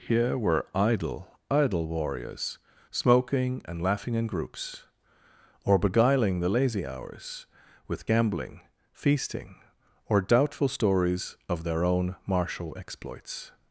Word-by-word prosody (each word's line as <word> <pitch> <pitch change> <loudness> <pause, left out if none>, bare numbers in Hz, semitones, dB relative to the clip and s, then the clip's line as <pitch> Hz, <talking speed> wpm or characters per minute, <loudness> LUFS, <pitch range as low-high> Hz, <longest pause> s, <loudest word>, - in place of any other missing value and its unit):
Here 120 +1 +3
were 85 -11 +1
idle 105 +4 0 0.2
idle 135 - +3
warriors 75 -6 -4 0.3
smoking 125 +1 +3
and 85 0 -7
laughing 100 +5 0
in 115 0 0
groups, 90 -7 -6 0.8
or 100 0 +6
beguiling 115 -1 +4
the 90 0 +1
lazy 115 - +1
hours 65 -1 -9 0.4
with - - -5
gambling, 110 -5 +1 0.3
feasting, 145 -2 -1 0.5
or 100 - +4
doubtful 135 +7 +3
stories 90 -6 +1
of 85 -1 -2
their 85 0 0
own 90 +1 +1
martial 90 -3 -2
exploits. - - -10
100 Hz, 115 wpm, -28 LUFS, 90-120 Hz, 0.8 s, or